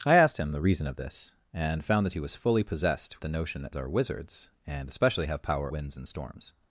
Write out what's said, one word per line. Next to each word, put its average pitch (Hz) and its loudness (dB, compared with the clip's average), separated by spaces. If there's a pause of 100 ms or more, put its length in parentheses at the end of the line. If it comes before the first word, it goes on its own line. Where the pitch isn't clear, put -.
I 147 6
asked 160 8
him 76 0
the 73 -2
reason 82 4
of 67 -4
this, - -10 (220)
and 80 -2
found 107 4
that 87 -2
he 78 -4
was 71 -4
fully 113 2
possessed 80 -2
the 80 -4
notion 80 -4
that - -12
Are 67 -4
wizards, - -4 (160)
and 69 -8
especially 95 0
have 76 -2
power 71 -2
winds 73 -6
and 64 -12
storms. - -12 (180)